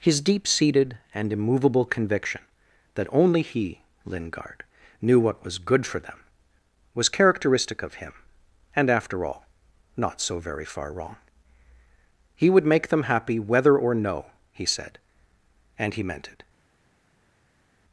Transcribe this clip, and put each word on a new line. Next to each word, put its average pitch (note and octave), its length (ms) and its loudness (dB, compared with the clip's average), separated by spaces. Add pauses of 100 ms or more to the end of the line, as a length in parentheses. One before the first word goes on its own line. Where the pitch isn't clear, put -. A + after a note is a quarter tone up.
His D3+ 180 2
deep G3 280 0
seated C#3 500 2 (160)
and G#2+ 180 -4
immovable B2 540 2
conviction G#2 560 -4 (540)
that G2+ 160 -4
only E3+ 320 4
he G2+ 400 -6 (200)
Lingard - 600 -10 (360)
knew B2 200 4
what A2+ 240 0
was F2+ 160 -10
good B2 260 0
for - 140 -8
them - 180 -16 (800)
was A#2 120 -2
characteristic C#3+ 760 2
of D#2 100 -12
him D#2 180 -16 (640)
and, C#3+ 140 2
after A2+ 340 0
all, - 240 -8 (480)
not A2 240 -4
so F2 200 -6
very D#2 260 -10
far C#2+ 260 -10
wrong. F2 280 -12 (1160)
He D#3+ 140 2
would F#3 180 6
make D#3 220 2
them D#3 160 0
happy A#2 340 -2
whether B2 380 4
or A#2+ 180 0
no, G2+ 340 -4 (260)
he F#2+ 100 -10
said, - 360 -8 (760)
and G#2+ 160 -4
he G#2+ 80 -6
meant F2+ 300 -8
it. - 120 -20 (1500)